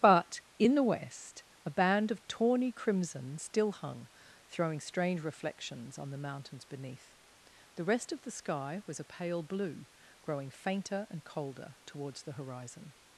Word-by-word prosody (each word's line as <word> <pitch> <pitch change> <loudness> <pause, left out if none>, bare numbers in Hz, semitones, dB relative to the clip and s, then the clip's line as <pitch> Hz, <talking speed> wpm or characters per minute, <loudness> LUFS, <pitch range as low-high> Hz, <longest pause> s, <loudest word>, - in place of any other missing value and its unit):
But, 190 -6 +10 0.2
in 220 +4 +9
the 285 -1 +7
west, 245 - -1 0.2
a 170 - -4
band 195 +7 +6
of 235 - -3
tawny 250 +2 +4
crimson 165 - -1
still 215 +6 +2
hung, - - -9 0.4
throwing 160 -3 0
strange 180 +3 0
reflections 150 -5 -6
on 140 - -7
the 140 - -7
mountains 140 -1 -8
beneath. 135 -2 -12 0.6
The 175 - -4
rest 230 - +2
of 305 - -7
the 240 - -8
sky 170 -2 -3
was 160 -2 -6
a 155 - -8
pale 175 -1 -3
blue, 190 0 -4 0.3
growing 140 -3 -4
fainter 195 +7 -2
and 165 -6 -9
colder 140 -3 -8
towards 140 -2 -8
the 155 - -9
horizon. 125 -4 -11
170 Hz, 155 wpm, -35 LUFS, 140-200 Hz, 0.6 s, But